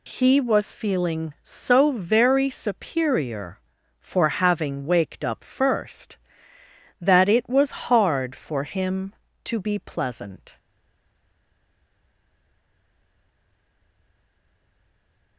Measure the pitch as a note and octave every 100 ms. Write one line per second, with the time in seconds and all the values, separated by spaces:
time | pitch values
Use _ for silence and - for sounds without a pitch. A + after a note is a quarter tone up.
0 | - - B3+ C#4 B3 G#3+ G#3 - G#3 F#3
1 | F3 D#3+ D#3+ - - - - B3 D4 B3
2 | E3+ A3 B3 C4+ C4+ - G#3+ - - -
3 | D#4+ A#3 B2+ A2 F2+ - _ _ _ _
4 | - F#3 D3+ - F3+ D#3+ D3 C#3 C#3 F3
5 | D#3 - C3+ A2+ - - C4+ C#3+ - -
6 | - - _ _ _ - - - _ _
7 | F3 F#3 F#3 A#3 - C4 C#4+ - - A#3
8 | F#3+ C3+ B2+ - - C#3+ C#3+ F#3+ F#3 F#3+
9 | F#3+ _ _ _ - A3+ G#3 G#3 - -
10 | C3 - G2+ F#2+ - _ _ _ _ _
11 | _ _ _ _ _ _ _ _ _ _
12 | _ _ _ _ _ _ _ _ _ _
13 | _ _ _ _ _ _ _ _ _ _
14 | _ _ _ _ _ _ _ _ _ _
15 | _ _ _